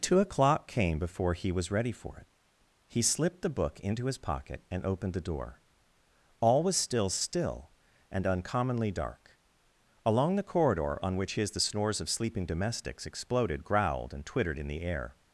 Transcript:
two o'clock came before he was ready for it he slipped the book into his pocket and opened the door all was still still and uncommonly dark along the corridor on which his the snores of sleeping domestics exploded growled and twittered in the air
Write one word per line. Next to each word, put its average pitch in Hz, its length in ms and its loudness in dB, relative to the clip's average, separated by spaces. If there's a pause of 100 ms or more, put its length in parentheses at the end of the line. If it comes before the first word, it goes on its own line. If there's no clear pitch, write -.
two 185 180 6
o'clock 151 480 4
came 85 300 2
before 87 380 0
he 92 160 -2
was 87 180 0
ready 113 220 0
for - 260 -12
it - 100 -18 (600)
he 117 160 0
slipped 175 400 0
the 196 60 0
book 92 320 0
into 113 260 -2
his 135 100 -2
pocket - 540 -6
and - 120 -4
opened 92 300 -2
the 90 160 -4
door 65 320 -6 (800)
all 120 220 4
was 180 140 0
still 104 340 0
still 90 600 -4 (400)
and 95 160 -2
uncommonly 113 640 0
dark 78 480 -8 (680)
along 131 300 4
the 202 140 -4
corridor 85 540 2
on 92 140 0
which 95 160 -2
his 104 160 0
the 92 100 -6
snores 104 400 0
of 80 80 -4
sleeping 104 380 -2
domestics 87 600 -4
exploded 85 560 -2
growled 78 520 0
and 69 100 -10
twittered 85 340 -2
in 71 100 -6
the 76 120 -6
air 78 360 -4 (180)